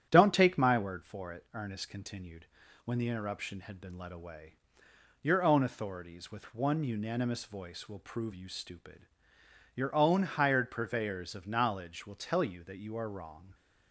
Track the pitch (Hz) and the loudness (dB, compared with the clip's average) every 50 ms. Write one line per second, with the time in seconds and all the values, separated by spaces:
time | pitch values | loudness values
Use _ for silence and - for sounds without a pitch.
0 | _ _ - 170 202 208 - - 185 180 - - 135 127 123 120 101 98 92 87 | _ _ 8 10 10 10 6 6 6 6 6 4 6 6 6 4 2 -2 -6 -8
1 | - - - 98 92 87 85 85 _ _ - 110 107 101 95 92 - - - 101 | -10 -12 -10 -10 -8 -8 -10 -12 _ _ -10 -8 -8 -8 -8 -10 -10 -10 -10 -12
2 | 95 - - 98 90 85 82 82 82 _ _ _ - - - - _ - 120 120 | -10 -10 -10 -10 -10 -12 -14 -16 -18 _ _ _ -20 -20 -20 -12 _ -2 0 0
3 | 120 120 120 113 104 104 104 - - - 101 95 - - 101 92 95 95 90 90 | 0 0 0 -2 -2 -4 -4 -4 -6 -8 -8 -10 -10 -12 -12 -12 -12 -12 -10 -10
4 | 90 87 87 85 85 87 82 78 78 80 _ _ _ _ _ - - - - - | -10 -10 -10 -10 -12 -12 -14 -14 -16 -20 _ _ _ _ _ -20 -20 -20 -20 -20
5 | - _ _ _ - 143 175 190 180 165 151 143 135 117 - - 110 98 95 90 | -20 _ _ _ 0 2 2 4 6 6 6 6 6 2 -2 -6 -8 -6 -6 -10
6 | 87 85 85 87 - - - 101 - - - 110 131 143 147 160 151 127 113 104 | -10 -12 -14 -14 -14 -12 -12 -14 -14 -12 -6 -2 -2 0 0 0 -2 -2 -2 -2
7 | 104 113 117 120 123 120 120 - - - 104 98 92 87 85 - - - 104 90 | -4 -2 -2 -2 0 -2 -2 -4 -6 -10 -10 -10 -10 -10 -12 -14 -12 -12 -14 -14
8 | _ - - 120 113 113 98 90 92 90 - - - - 87 85 _ 80 80 85 | _ -8 -6 -4 -4 -4 -6 -10 -12 -10 -10 -12 -12 -12 -16 -16 _ -20 -20 -20
9 | 95 _ _ _ _ _ _ _ _ _ - - - _ _ 123 131 139 - 151 | -20 _ _ _ _ _ _ _ _ _ -20 -20 -20 _ _ -4 -4 0 4 6
10 | 151 160 175 190 190 147 - - 143 139 135 131 120 - - - 117 104 120 117 | 6 6 6 4 2 0 2 2 4 6 6 4 4 2 -4 -4 -4 -2 0 -2
11 | 110 104 95 90 87 - - 101 87 101 110 117 123 117 101 95 90 85 85 - | 0 -2 -2 -4 -6 -8 -12 -12 -8 -4 0 2 2 2 0 -4 -8 -10 -14 -14
12 | - 104 98 - - - 165 185 170 107 87 87 82 87 95 95 104 107 110 113 | -14 -14 -14 -14 -6 -2 0 0 0 -2 -4 -10 -12 -12 -12 -10 -10 -8 -6 -6
13 | 113 107 101 95 82 80 78 80 90 95 95 _ _ _ _ _ _ _ | -6 -6 -8 -10 -10 -12 -14 -18 -20 -20 -20 _ _ _ _ _ _ _